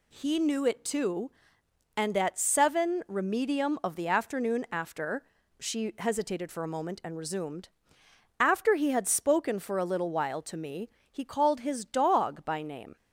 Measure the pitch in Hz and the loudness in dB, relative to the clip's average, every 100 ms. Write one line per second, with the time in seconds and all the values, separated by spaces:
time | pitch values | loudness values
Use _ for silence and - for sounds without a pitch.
0 | _ - 285 320 320 277 269 - - 285 | _ -6 -2 2 2 4 2 0 -4 0
1 | 233 175 247 _ _ _ _ _ _ - | 0 0 -6 _ _ _ _ _ _ -2
2 | 214 196 185 - - - 294 320 339 359 | 0 2 0 0 0 4 4 4 0 -2
3 | - 196 190 226 254 285 285 302 185 165 | -4 -4 -2 -2 0 0 0 0 -4 -4
4 | 170 196 226 269 226 233 - 170 165 - | 0 0 0 -2 0 -2 -2 -6 -6 -6
5 | 156 247 _ _ _ _ - 220 220 - | -4 -4 _ _ _ _ -6 -4 -4 -2
6 | 208 220 190 180 175 - 160 160 160 196 | -2 -2 -4 -6 -6 -6 -4 -4 -6 -8
7 | 160 160 156 190 160 160 - _ _ _ | -8 -8 -6 -4 -4 -8 -12 _ _ _
8 | _ _ _ _ 269 381 - 370 294 254 | _ _ _ _ 2 4 4 4 4 2
9 | 202 - - 311 294 202 - 196 180 185 | 2 0 4 4 2 -4 -2 -2 0 0
10 | 175 160 143 143 - 165 156 151 226 _ | 0 0 -2 -4 -8 -8 -8 -8 -10 _
11 | _ - 262 277 294 285 254 262 208 254 | _ -10 -6 2 4 4 -2 -4 -2 2
12 | 302 339 143 147 - 156 151 135 - - | 4 4 2 -4 -6 -4 -4 -10 -14 -20
13 | _ | _